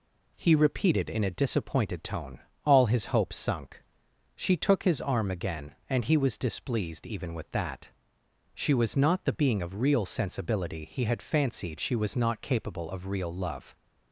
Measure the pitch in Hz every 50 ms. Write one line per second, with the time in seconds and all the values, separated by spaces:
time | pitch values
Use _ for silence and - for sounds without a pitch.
0 | _ _ _ _ _ _ _ - - 175 160 147 151 147 _ - - 190 127 101
1 | 82 - - 110 104 95 90 - 139 - - 143 - - - 131 110 - 95 80
2 | - - 98 85 73 67 65 - - _ _ _ _ 151 143 135 127 104 120 117
3 | - - - 117 92 - - - - - 95 78 71 - - - _ _ _ _
4 | _ _ _ _ _ _ _ - - - 185 160 - - 196 - - 190 160 -
5 | - 135 120 117 104 98 92 87 - 95 82 76 71 73 - _ _ _ 135 127
6 | 110 113 160 147 135 131 - - - 113 - - _ - 120 113 92 82 82 -
7 | - - 110 90 87 85 82 82 78 _ - 110 90 80 69 - - - _ _
8 | _ _ _ _ _ _ _ _ _ _ _ - - - 143 123 117 110 - 135
9 | 139 151 180 - _ - 113 - 151 135 113 98 90 90 95 104 120 143 143 120
10 | 101 - - - 104 92 - - 90 - 113 98 90 82 82 80 78 - - -
11 | 123 107 123 113 - - - 151 143 123 - - - 85 78 - - - 127 113
12 | 107 104 - 123 120 117 113 - - - 135 113 - 110 90 90 85 82 98 90
13 | 90 98 98 95 90 85 85 92 95 82 71 67 - - - _ _ _ _ _
14 | _ _